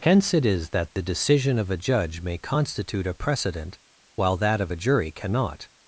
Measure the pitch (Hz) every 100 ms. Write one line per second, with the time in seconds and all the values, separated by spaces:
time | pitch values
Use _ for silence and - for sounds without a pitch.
0 | 156 196 - 170 120 92 80 95 82 98
1 | 87 87 - 147 131 120 95 92 - 123
2 | 85 82 87 85 - 147 151 - 104 98
3 | 92 87 - 143 101 82 82 - _ _
4 | _ - 92 90 104 107 90 85 104 135
5 | 80 - 98 120 117 - - _